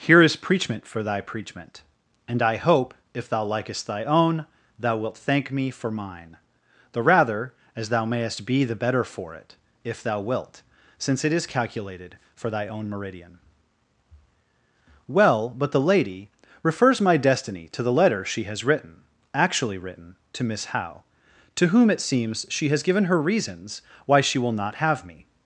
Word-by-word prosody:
Here 170 +1 +10
is 155 -1 +5
preachment 155 - -2
for 110 - -5
thy 105 -2 -3
preachment: 105 +1 -13 0.4
and 120 +1 -2
I 115 -1 +3
hope, 130 0 +2 0.2
if 120 -1 -8
thou 110 -1 -1
likest 105 0 -5
thy 105 - -5
own, 165 0 +2 0.3
thou 115 -2 0
wilt 110 0 -6
thank 140 -1 -1
me 135 -1 -2
for 120 -2 -7
mine; 90 -6 -11 0.6
the 120 - -2
rather, 115 +2 +4 0.2
as 110 -1 -7
thou 115 -2 +1
mayest 115 -2 -3
be 130 +6 +1
the 115 -3 -3
better 125 +2 0
for - - -12
it, - - -20 0.3
if 115 -1 -8
thou 105 -3 -3
wilt: 125 +6 -6 0.3
since 135 0 -1
it 155 - +2
is 170 0 0
calculated 100 - -6 0.2
for 115 - -6
thy 105 -2 -4
own 110 -1 -8
meridian. 95 -4 -11 1.7
Well, 115 +3 +4
but 145 +2 -2
the 145 - +3
lady 105 - +1 0.3
refers 235 - +5
my 185 -4 +5
destiny 130 - 0
to 125 - -5
the 125 0 +1
letter 95 -5 +4
she 115 - -4
has 105 +2 -7
written, 135 - -1 0.3
actually 95 - +1
written, 90 -1 -14 0.2
to - - -5
Miss 110 -4 -4
Howe; - - -6 0.5
to 175 - +5
whom 230 +3 +6
it 180 - 0
seems 115 -4 -2
she 150 - -1
has 150 0 +2
given 185 +6 +2
her 180 -3 +2
reasons 105 - -3 0.2
why 140 +1 +7
she 140 0 +1
will 120 -2 -1
not 105 0 -4
have 155 - 0
me. 85 -3 -22
120 Hz, 175 wpm, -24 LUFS, 105-145 Hz, 1.7 s, Here